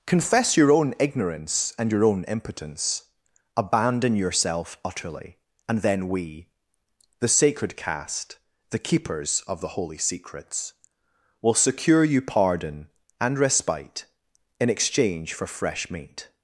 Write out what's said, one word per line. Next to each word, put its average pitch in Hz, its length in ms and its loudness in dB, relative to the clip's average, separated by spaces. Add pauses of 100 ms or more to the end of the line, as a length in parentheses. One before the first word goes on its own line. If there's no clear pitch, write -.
Confess 220 500 4
your 147 140 8
own 147 280 6
ignorance 90 760 -2
and 113 160 0
your 107 120 4
own 101 200 4
impotence, - 800 -6 (520)
abandon 117 600 2
yourself 85 680 -2
utterly, 85 520 -10 (320)
and 113 140 0
then 98 260 2
we, 85 400 -4 (720)
the 120 80 2
sacred - 480 2
Caste, - 640 -8 (320)
the 117 80 -4
Keepers - 680 -2
of 92 140 -6
the 87 80 -6
Holy 80 300 -8
Secrets, - 760 -8 (680)
will 113 120 4
secure 160 500 4
you 143 180 2
pardon 85 680 0 (320)
and 131 180 0
respite 85 680 -2 (540)
in 120 100 2
exchange 95 640 -2
for 95 120 -6
fresh - 440 -6
meat. 76 400 -12 (140)